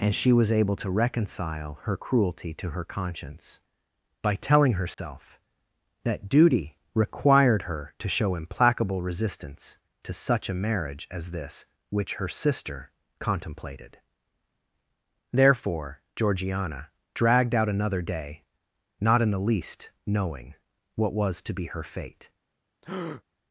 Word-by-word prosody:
And 105 0 +2
she 125 - +5
was 115 -2 +5
able 110 -2 +3
to 95 - -4
reconcile 90 -9 -1
her 100 - -1
cruelty 90 -8 -1
to 90 0 -6
her 85 +3 -5
conscience 90 -2 -7 0.6
by 105 - +2
telling 145 +5 +5
herself 90 -3 -6 0.6
that 100 - -3
duty 120 - +5
required 120 0 +5
her 75 -5 -7
to - - -4
show 100 -3 +2
implacable 95 +2 +2
resistance 90 -6 -3 0.3
to - - -6
such - - +1
a 95 - -3
marriage 90 -7 -3
as 90 -1 -6
this 75 -4 -5 0.2
which 105 -2 -2
her - - -4
sister - - -1 0.3
contemplated. 70 0 -6 1.4
Therefore 85 - +3
Georgiana 95 - -2 0.3
dragged 120 +1 +4
out 110 -2 +3
another 100 -2 -1
day, 80 -4 -7 0.6
not 115 +2 +5
in 110 -2 +3
the 95 0 -2
least 110 -7 -1 0.2
knowing 85 -12 -3 0.4
what 110 -3 0
was 100 -4 -1
to - - -5
be - - -5
her - - -7
fate. - - -11
100 Hz, 125 wpm, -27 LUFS, 85-110 Hz, 1.4 s, she